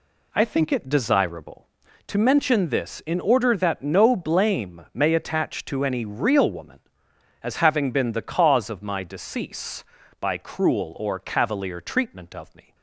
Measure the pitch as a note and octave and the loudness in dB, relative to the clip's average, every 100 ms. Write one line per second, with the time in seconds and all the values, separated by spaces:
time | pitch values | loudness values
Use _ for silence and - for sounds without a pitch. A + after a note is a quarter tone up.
0 | _ _ _ - A3+ E4 D#4 C#4+ C3 C#3+ | _ _ _ 0 2 2 0 -2 0 -2
1 | A#2 G2+ F2+ E2 D2 - _ _ _ _ | 2 2 2 -4 -14 -18 _ _ _ _
2 | - G3+ A#3 C#4+ - A3+ E3+ A2+ E2+ - | -4 2 4 4 2 0 2 0 -2 -10
3 | - E3+ D3 B3 B3 G3 F3+ - C#3+ E3+ | -4 -2 2 4 4 2 0 0 0 4
4 | A3+ A3+ D#3+ E3+ G#3+ E3+ F#2 E2+ E2 A2 | 4 2 2 2 2 0 -4 -10 -12 0
5 | D#3 D#3+ - D#3 D3 - - C3+ C3+ B2+ | 2 2 0 -4 -4 -8 -6 -2 -2 -2
6 | G#2+ G#2 F#3 G3+ D3 F2 C#2+ C2 _ _ | -4 -2 2 2 2 -2 -12 -20 _ _
7 | _ _ _ _ A#2+ - E3 D3 C#3 C3+ | _ _ _ _ -8 2 2 2 0 0
8 | B2 A2 - - E3 C3 G#2+ F#2+ G#2 G2 | 0 -2 -4 2 4 4 0 -8 -6 -6
9 | F2+ F#2+ - B3+ - - - - - _ | -6 -10 -8 -8 -8 -10 -12 -14 -16 _
10 | - _ G2 F2+ - - F#3 A#2 E2 E2 | -20 _ -4 -4 -8 0 2 2 -2 -4
11 | G#2+ F#2 - - A#2 G#2 F#2+ F2 - B3 | -4 -4 -2 0 0 -2 -4 -8 -2 -2
12 | B3+ F#2+ E2+ F2 D#2+ E2 _ _ | -2 -8 -14 -14 -14 -20 _ _